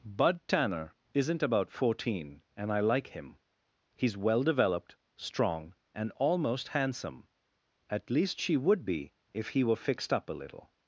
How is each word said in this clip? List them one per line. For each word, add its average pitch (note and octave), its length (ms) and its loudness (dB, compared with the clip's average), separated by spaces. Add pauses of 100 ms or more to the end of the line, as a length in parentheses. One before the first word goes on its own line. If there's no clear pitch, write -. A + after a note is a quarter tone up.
Bud C3+ 440 2
Tanner F#2+ 480 0 (180)
isn't D3+ 300 0
about A2 260 2
fourteen, F#2+ 720 -2 (160)
and G#2 140 -4
I G#2 80 2
like A#2 280 2
him. C#2+ 300 -14 (580)
He's A2 220 0
well A2 240 4
developed, B2 540 2 (200)
strong, E2 600 -2 (180)
and G#2+ 220 -4
almost C#3 540 0
handsome; C3 580 -4 (640)
at G#2 200 -4
least D#3+ 300 0
she - 180 0
would D3 300 2
be D#2+ 260 -4 (220)
if A2 160 -4
he C3+ 140 2
were A2+ 120 4
fixed - 380 -2
up A2 160 -2
a E2 40 -4
little. - 380 -12 (160)